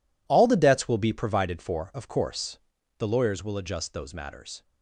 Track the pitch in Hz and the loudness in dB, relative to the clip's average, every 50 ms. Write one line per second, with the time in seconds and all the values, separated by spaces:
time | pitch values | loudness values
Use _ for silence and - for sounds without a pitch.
0 | _ _ _ _ _ _ 143 170 226 233 254 175 147 139 135 - - - 120 104 | _ _ _ _ _ _ 4 6 6 6 6 6 6 6 6 4 2 -2 0 2
1 | 98 113 107 - - 107 101 101 95 87 90 82 - - 90 80 78 - - 127 | 2 0 0 -2 -4 0 0 0 0 0 -4 -8 -6 -6 -4 -4 -6 -8 -12 -14
2 | - - - 143 95 64 - - - - - _ _ _ _ _ _ _ _ _ | -14 -4 -2 -2 -2 -2 -4 -8 -10 -10 -10 _ _ _ _ _ _ _ _ _
3 | 117 104 110 127 127 107 98 87 92 107 101 101 92 92 95 82 78 - _ 85 | -4 -2 0 0 0 0 -2 -4 -6 -6 -6 -6 -6 -6 -6 -8 -8 -8 _ -10
4 | 71 62 - 82 71 69 - 62 - - - - _ _ _ _ | -10 -10 -12 -12 -12 -12 -14 -16 -16 -16 -18 -18 _ _ _ _